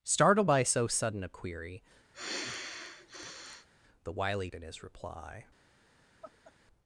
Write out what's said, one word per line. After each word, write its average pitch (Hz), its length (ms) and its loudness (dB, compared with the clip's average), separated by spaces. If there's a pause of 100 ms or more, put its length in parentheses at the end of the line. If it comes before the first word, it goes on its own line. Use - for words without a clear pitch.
Startled 196 460 6
by 139 160 8
so 120 240 4
sudden 107 380 0
a 85 40 -6
query, 87 540 -10 (2250)
the 85 80 -8
wily 95 420 -2
In 87 100 -12
his - 200 -12
reply. 85 640 -12 (1400)